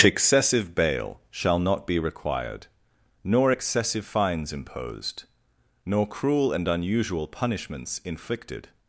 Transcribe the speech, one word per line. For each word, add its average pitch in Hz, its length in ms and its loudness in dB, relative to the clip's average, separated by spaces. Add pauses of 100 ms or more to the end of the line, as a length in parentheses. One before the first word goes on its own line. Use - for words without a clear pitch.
Excessive 110 680 2
bail 64 460 0 (100)
shall 87 300 0
not 92 260 0
be 87 140 0
required, 65 640 -4 (600)
nor 127 260 4
excessive 117 560 0
fines 87 500 0
imposed, 62 720 -8 (640)
nor 104 200 2
cruel 139 460 2
and 82 160 0
unusual 87 640 0
punishments 90 720 -4
inflicted. - 680 -8 (180)